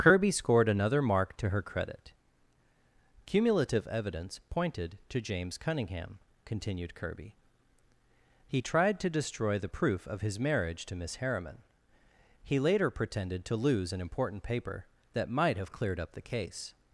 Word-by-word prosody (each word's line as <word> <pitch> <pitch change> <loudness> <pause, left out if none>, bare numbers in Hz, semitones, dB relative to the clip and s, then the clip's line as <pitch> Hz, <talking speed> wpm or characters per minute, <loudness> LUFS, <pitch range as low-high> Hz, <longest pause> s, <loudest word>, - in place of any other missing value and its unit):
Kirby 190 +4 +9
scored 115 -9 +6
another 105 +6 +4
mark 95 -8 +2
to 105 - -1
her 100 +1 +1
credit. - - -6 1.2
"Cumulative 190 - +4
evidence 100 -5 -5
pointed 120 - -2
to 130 - -2
James 90 -5 -5
Cunningham," 105 - -4 0.3
continued 95 -5 -6
Kirby. - - -9 1.1
"He 130 -2 0
tried 185 +5 +4
to 185 -2 0
destroy 115 -9 0
the 100 0 -6
proof 95 -1 0
of 105 -2 -7
his 105 0 -2
marriage 105 - 0
to 95 - -8
Miss 85 -1 -6
Harriman. 125 -10 -4 0.8
He 140 - +1
later 170 +2 +5
pretended 95 -6 -4
to 115 +4 -1
lose 115 -9 +2
an 95 - -4
important 100 +4 -3
paper 100 -5 -5 0.3
that - - -1
might - - +3
have 95 -1 -7
cleared 95 -6 -2
up 85 - -7
the - - -11
case. - - -6
105 Hz, 150 wpm, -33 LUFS, 95-135 Hz, 1.2 s, Kirby